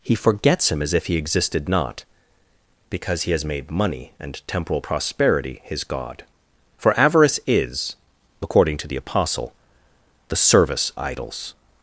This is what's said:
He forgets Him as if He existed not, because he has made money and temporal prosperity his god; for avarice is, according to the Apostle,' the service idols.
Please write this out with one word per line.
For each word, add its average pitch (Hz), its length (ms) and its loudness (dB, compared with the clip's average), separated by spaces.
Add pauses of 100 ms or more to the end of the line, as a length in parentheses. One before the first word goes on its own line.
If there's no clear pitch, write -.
He 117 120 2
forgets 117 560 2
Him 76 100 0
as 76 120 -2
if 85 120 0
He 85 100 0
existed 78 540 -2
not, 78 360 -2 (840)
because 87 340 -4
he 90 80 -2
has 76 140 -2
made 73 260 -6
money 80 480 -2
and - 280 -12
temporal 82 340 -2
prosperity 73 840 -2
his - 220 -8
god; 64 400 -8 (520)
for - 220 2
avarice 151 480 4
is, 69 500 -2 (440)
according 80 380 4
to - 80 -10
the 69 100 -6
Apostle,' 67 580 -2 (760)
the - 80 -2
service 73 600 4
idols. - 580 -8 (280)